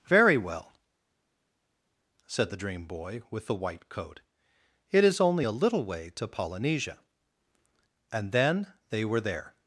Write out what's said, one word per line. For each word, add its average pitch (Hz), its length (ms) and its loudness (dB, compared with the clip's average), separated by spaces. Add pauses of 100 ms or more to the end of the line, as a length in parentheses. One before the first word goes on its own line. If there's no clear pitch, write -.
'Very 196 340 6
well,' 85 360 -6 (1500)
said - 240 -2
the 98 60 -10
dream 92 300 -8
boy 90 460 -10
with 107 160 -8
the 117 80 -2
white 90 340 -8
coat, 82 320 -12 (720)
'it 202 140 6
is 196 160 4
only 175 240 4
a 110 80 2
little 151 340 0
way 85 260 -6
to 110 160 -8
Polynesia' 104 760 -4 (1080)
and 101 200 -6
then 151 440 0 (160)
they 110 160 -2
were 113 140 0
there. 90 340 -6 (120)